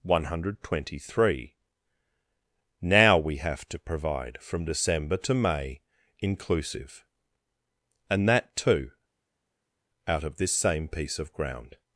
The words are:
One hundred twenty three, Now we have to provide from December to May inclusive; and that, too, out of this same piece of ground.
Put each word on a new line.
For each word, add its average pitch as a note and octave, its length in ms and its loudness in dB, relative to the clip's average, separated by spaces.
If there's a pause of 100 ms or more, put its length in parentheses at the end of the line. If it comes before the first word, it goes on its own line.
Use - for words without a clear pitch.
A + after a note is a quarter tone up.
One F2 220 2
hundred E2+ 380 -4
twenty - 480 -6
three, F2+ 460 0 (1200)
Now G2 380 8
we D2+ 180 -2
have D2 320 -6
to - 80 -10
provide D2 640 -6
from E2+ 240 -6
December D#2+ 520 0
to - 180 -2
May D2+ 460 -2 (380)
inclusive; F2 840 -4 (1040)
and G2+ 180 2
that, - 280 2
too, D2+ 360 0 (1160)
out D#2 160 0
of D2+ 140 -8
this F#2 160 0
same D#2+ 340 0
piece D#2 320 -6
of D2+ 140 -8
ground. B1+ 440 -8 (180)